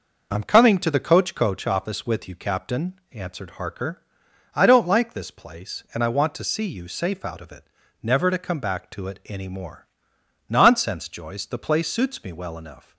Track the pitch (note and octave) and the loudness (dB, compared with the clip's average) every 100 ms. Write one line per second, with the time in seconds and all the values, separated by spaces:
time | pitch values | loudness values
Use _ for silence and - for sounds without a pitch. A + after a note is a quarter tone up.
0 | _ _ _ G#2 - A3 A#3+ F#3 D#3+ C#3 | _ _ _ -6 6 8 8 4 2 0
1 | - F3 F#3+ - A2 F#2 A#2 F#2+ - G#2 | 6 4 4 0 0 0 0 -2 -2 -8
2 | - A2 - F2+ G#2 F#2 - B2 F3+ F#3 | -4 -4 -4 -6 -2 -2 -2 -4 -4 -8
3 | _ A2+ F2+ - F#2+ - F2 - C3+ F3+ | _ -10 -10 -10 -14 -8 -8 -4 -6 -6
4 | _ _ _ _ _ - F#3+ B3+ E3+ G#3 | _ _ _ _ _ 2 6 6 6 0
5 | A#3 - F2+ - - E2 F#2 - _ A#2+ | 0 -6 -10 -14 -16 -16 -14 -16 _ -2
6 | A#2+ B2+ D3+ - - - G#3+ G2+ F2 - | 0 2 0 -2 -8 -4 -6 -6 -10 -4
7 | F3+ G3 F#2 F2+ E2 - _ _ _ _ | -4 -4 -8 -10 -16 -18 _ _ _ _
8 | G#2+ C3+ F3+ - - D#3+ G#2+ F#2 _ - | 0 2 2 -2 -4 -4 -2 -4 _ -8
9 | F#2+ G2 - G2 F#2+ F#2+ E2+ C#2+ _ _ | -8 -10 -10 -8 -6 -8 -8 -12 _ _
10 | _ _ _ _ _ A#2 G3+ B3 - - | _ _ _ _ _ 6 6 4 -2 -6
11 | - - D#2+ G2+ - A#2+ - D#3 D#3+ - | -8 -12 -10 -10 -8 -8 0 -2 0 -2
12 | C4 - F#2+ E2+ F2+ E2 D#2+ C#2+ _ | -4 -4 -10 -8 -8 -10 -12 -18 _